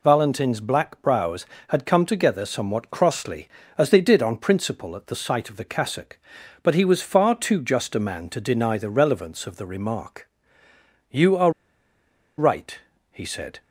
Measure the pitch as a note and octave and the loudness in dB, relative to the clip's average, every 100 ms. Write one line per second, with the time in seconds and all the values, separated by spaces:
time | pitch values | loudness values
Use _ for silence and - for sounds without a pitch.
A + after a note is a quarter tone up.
0 | D3 D3 D3 C3 C3+ A2 G#2+ C#3 D#3+ - | 6 4 4 0 -4 -4 -2 -2 -2 -4
1 | - A#2+ E2+ F2+ - - - - - F3 | -2 0 -2 -6 -14 -20 -4 -4 2 2
2 | F3 G3+ E3 G2 G2+ - G2+ A2 - - | 2 0 0 0 -8 -6 -4 -6 -8 0
3 | F3 - - D#2 - - - - D3 G3 | 0 0 -8 -12 -14 -20 -12 -2 4 4
4 | F#3+ G3 A2+ A2 - G3 - - F2+ F2 | 6 4 4 -2 0 0 0 -8 -10 -14
5 | - - - B2 - G#2+ G#2+ - C#3 - | -10 -10 -4 -4 -6 -16 -8 -6 -6 -8
6 | - - _ - - - - D#3+ F#3 F3+ | -14 -20 _ -20 -20 -2 0 2 2 2
7 | - F#3+ G#3+ A#3+ - G3+ B2 B2+ - A2 | 4 4 4 2 0 0 0 -2 -2 -4
8 | G#2 F2 E2+ B2 G#2 A#2 A2+ A2 G#2 A2+ | -4 -6 -10 -8 -2 0 0 -2 -2 2
9 | D3+ G2+ E2+ D#2+ - F#2 F#2 F#2+ G#2 A2 | 2 0 -6 -12 -14 -12 -12 -6 -6 -6
10 | - - - _ _ _ _ _ _ _ | -10 -18 -20 _ _ _ _ _ _ _
11 | _ B2+ F3+ F#3 F3+ D#3+ _ _ _ _ | _ 2 2 4 2 2 _ _ _ _
12 | _ _ _ - D3 D#2+ - - _ _ | _ _ _ 2 2 2 -8 -20 _ _
13 | _ - F#2 - C#2 - _ | _ -14 -10 -10 -10 -14 _